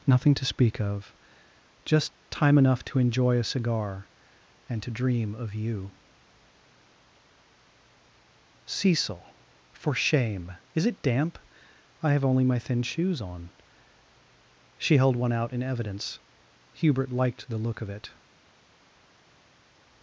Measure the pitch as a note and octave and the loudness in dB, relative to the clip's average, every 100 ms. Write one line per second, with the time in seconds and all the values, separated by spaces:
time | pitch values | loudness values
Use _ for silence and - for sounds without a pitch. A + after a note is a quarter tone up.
0 | - B2+ D3+ C#3 C3+ - A#2+ - G#2 G2+ | 4 4 4 2 0 2 2 2 -6 -6
1 | - _ _ - _ _ _ _ - D#3 | -10 _ _ -20 _ _ _ _ 0 0
2 | - _ _ - D3 C#3+ C3+ B2 - C3+ | 0 _ _ 0 4 6 6 2 -2 0
3 | B2 A#2 B2 B2 A2+ C3 A#2 A2+ G#2 G2 | 2 2 2 2 0 -4 -2 -2 -4 -8
4 | G2 _ _ _ _ _ - A#2 B2 A2+ | -14 _ _ _ _ _ -8 -8 -6 -2
5 | B2+ A#2+ G#2+ A2 A2+ G#2+ A2 G#2+ G2 - | 0 0 -2 -6 -8 -4 -4 -4 -8 -14
6 | _ _ _ _ _ _ _ _ _ _ | _ _ _ _ _ _ _ _ _ _
7 | _ _ _ _ _ _ _ _ _ _ | _ _ _ _ _ _ _ _ _ _
8 | _ _ _ _ _ _ - - G3 E3 | _ _ _ _ _ _ -12 -2 0 0
9 | - F2 - - _ _ _ - D#3 B2+ | -2 -10 -16 -20 _ _ _ -8 -4 -2
10 | - D3 A#2 G2 F2 F2+ _ D#3+ G3+ F#3 | 0 0 0 -4 -8 -14 _ -2 -2 -2
11 | C3+ A#2+ D#3+ - - - - - _ _ | 0 0 -2 -6 -20 -20 -20 -20 _ _
12 | D#3 C#3+ C3+ C3 B2+ B2 - B2 A#2+ - | 0 2 2 4 4 0 0 -2 -2 -2
13 | F#3 D#3 F#2+ F2+ E2+ - _ _ _ _ | -2 -2 -6 -8 -12 -18 _ _ _ _
14 | _ _ _ _ _ _ _ _ - C#3+ | _ _ _ _ _ _ _ _ 4 4
15 | C3+ A#2+ A#2+ A#2 A#2 B2 B2+ A#2+ G#2+ G2+ | 6 2 0 0 -2 -4 -4 -4 -4 -6
16 | - - _ _ _ _ _ - D#3+ C3 | -10 -12 _ _ _ _ _ 0 2 2
17 | B2+ B2 B2+ - - A2+ A2+ A2 G2+ G2+ | -2 0 0 -2 -8 -4 -2 -4 -8 -8
18 | - - _ _ _ _ _ _ _ _ | -12 -20 _ _ _ _ _ _ _ _
19 | _ _ _ _ _ _ _ _ _ _ | _ _ _ _ _ _ _ _ _ _